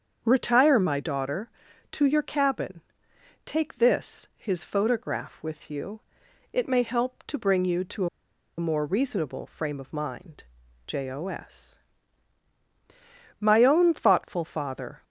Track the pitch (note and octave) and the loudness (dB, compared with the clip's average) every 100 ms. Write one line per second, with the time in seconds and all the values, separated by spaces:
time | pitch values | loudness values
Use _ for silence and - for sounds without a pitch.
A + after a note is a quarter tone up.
0 | _ _ - B3+ - A#3+ D4 B3+ F3+ C#3+ | _ _ 2 2 4 4 6 4 2 -2
1 | D3+ C#3 C3+ D#3+ A#3 _ _ _ _ - | -2 -4 -4 -6 -8 _ _ _ _ 0
2 | C#4+ D4+ D4 D4 C#4 - C3+ E3 _ _ | 2 2 0 0 0 0 -6 -8 _ _
3 | _ _ _ _ - D#4+ D#4 - A#3+ F#3 | _ _ _ _ -4 -4 -4 2 2 2
4 | - - - _ - F3+ - G3 A3 A#3+ | -4 -16 -18 _ -4 -4 -2 -2 0 0
5 | - A#2 C3 - D#3+ D#3 - D3 D#3+ A3 | -2 -4 -6 -10 -8 -8 -10 -8 -8 -10
6 | _ _ _ _ _ B3 A#3+ B3+ A#3+ A#3+ | _ _ _ _ _ -4 0 -2 0 -2
7 | B3+ _ - B3+ G3 F#3+ F#3 F3 F#3 - | -2 _ -10 -2 2 2 2 0 -2 -4
8 | F3+ _ _ _ _ - E3 D3+ D3 G3+ | -4 _ _ _ _ -6 -2 0 0 0
9 | C4+ G3 D3 C3 B2 - D3+ C#3+ C3+ D3+ | 0 -2 -4 -6 -10 -6 -6 -6 -6 -6
10 | D3 B2 - D3 - _ _ _ - C#3+ | -6 -6 -14 -20 -20 _ _ _ -8 -6
11 | C3 C3+ F#3 D#3+ - - - - _ _ | -4 -6 -6 -8 -10 -18 -18 -20 _ _
12 | _ _ _ _ _ _ _ _ _ _ | _ _ _ _ _ _ _ _ _ _
13 | _ - - _ G#3 G#3+ B3+ D#4+ F4 D#4+ | _ -20 -20 _ 2 6 6 6 4 4
14 | A3 F3+ - F3+ D#3+ D#3 C#3+ C3 C3 C3 | 4 2 0 -6 -6 -6 -6 -6 -10 -12
15 | _ | _